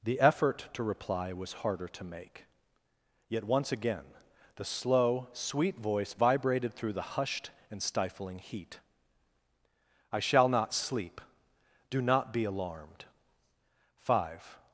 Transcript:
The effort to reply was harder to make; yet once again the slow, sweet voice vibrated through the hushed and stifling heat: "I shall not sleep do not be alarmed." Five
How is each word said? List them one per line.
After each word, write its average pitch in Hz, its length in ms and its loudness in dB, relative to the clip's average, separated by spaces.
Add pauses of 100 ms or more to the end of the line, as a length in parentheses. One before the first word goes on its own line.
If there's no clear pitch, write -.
The 123 160 0
effort 143 540 4
to 120 100 -6
reply 92 480 -2
was 92 220 -8
harder 90 340 -4
to - 160 -12
make; 87 420 -12 (840)
yet 110 140 -2
once 131 280 2
again 107 340 0 (500)
the 101 100 -8
slow, 123 640 2
sweet - 460 -2
voice 104 380 -2
vibrated 127 580 2
through 107 220 -4
the 92 240 -4
hushed - 320 -4 (200)
and 101 140 -8
stifling 92 540 -4
heat: - 420 -12 (1300)
"I 107 100 -2
shall 127 280 6
not 117 260 2
sleep - 460 -4 (680)
do 131 100 0
not 127 320 2
be 113 140 0
alarmed." 85 580 -8 (920)
Five 85 600 -2 (160)